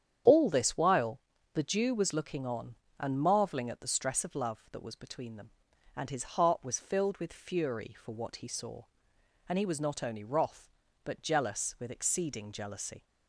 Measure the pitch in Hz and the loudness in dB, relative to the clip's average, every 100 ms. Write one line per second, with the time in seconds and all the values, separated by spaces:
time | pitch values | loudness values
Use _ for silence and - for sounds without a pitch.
0 | _ _ - 311 262 143 - - 170 180 | _ _ 8 8 6 2 0 2 4 4
1 | 113 117 _ _ _ 156 147 202 247 233 | 2 -6 _ _ _ -4 0 0 0 0
2 | 196 156 - 143 127 120 123 - _ - | 0 -2 -4 -6 -4 -6 -8 -16 _ -6
3 | 139 135 160 208 202 139 120 - 117 - | -2 2 4 4 4 0 -4 -6 -4 -2
4 | 131 - - 147 120 110 - - 110 107 | 0 -2 -4 -4 -4 -4 -12 -12 -12 -12
5 | 139 - 120 110 107 _ _ _ - - | -14 -10 -10 -12 -16 _ _ _ -14 -10
6 | 135 131 - - 170 - 131 - - 196 | -6 -6 -6 4 4 4 -2 -6 -2 0
7 | 196 190 165 - - 175 147 113 101 107 | 0 -2 -10 -10 -4 0 0 -2 -8 -12
8 | - 113 113 - 120 - 117 113 - _ | -12 -8 -8 -8 -8 -8 -8 -12 -16 _
9 | _ _ _ _ - 180 202 143 147 135 | _ _ _ _ -2 0 0 0 -2 -2
10 | 127 110 104 147 - - - _ _ _ | -6 -6 -2 0 0 -4 -20 _ _ _
11 | - - - 151 117 101 - - 120 - | -8 -6 2 2 2 -2 -6 -6 -10 -2
12 | - - 165 117 104 107 101 98 - 101 | 0 0 -2 -6 -10 -8 -8 -8 -10 -12
13 | _ _ | _ _